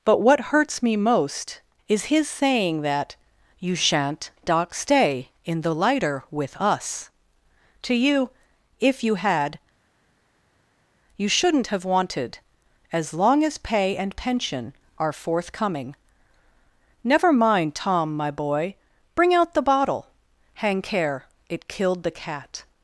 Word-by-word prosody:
But 215 - +5
what 270 +8 +7
hurts 300 -1 +2
me 230 -3 +2
most, 205 -9 0 0.3
is 210 -1 +1
his 305 +1 +2
saying 225 - +1
that 145 -1 -2 0.4
you 180 -1 -3
sha'n't 150 -3 +1
doc 170 0 +1
stay 145 - +2 0.2
in 165 -1 -3
the 165 0 -1
lighter 175 - +1
with 150 -3 -6
us; 205 +1 -1 0.7
to 250 - -1
you 260 +1 +3 0.5
if 265 0 +2
you 220 -1 +2
had, 165 -6 0 1.6
you 205 +1 -2
shouldn't 295 - +3
have 200 -3 -3
wanted, 185 -9 -1 0.5
as 160 -1 -3
long 245 - +4
as 310 -1 -1
pay 195 -3 0
and 195 +1 -5
pension 145 - -4 0.2
are 155 -1 -1
forthcoming. 170 - -4 1.1
Never 315 +8 +5
mind, 215 - +3
Tom, 165 -5 0
my 150 -1 -2
boy, 150 +5 -3 0.4
bring 350 +1 +5
out 340 -1 +3
the 305 - +3
bottle, 275 0 +1 0.5
hang 200 -3 -1
care: 155 - -2 0.2
it 170 - -8
killed 185 -3 -2
the 170 - 0
cat." 150 -5 -10
190 Hz, 130 wpm, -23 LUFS, 155-250 Hz, 1.6 s, what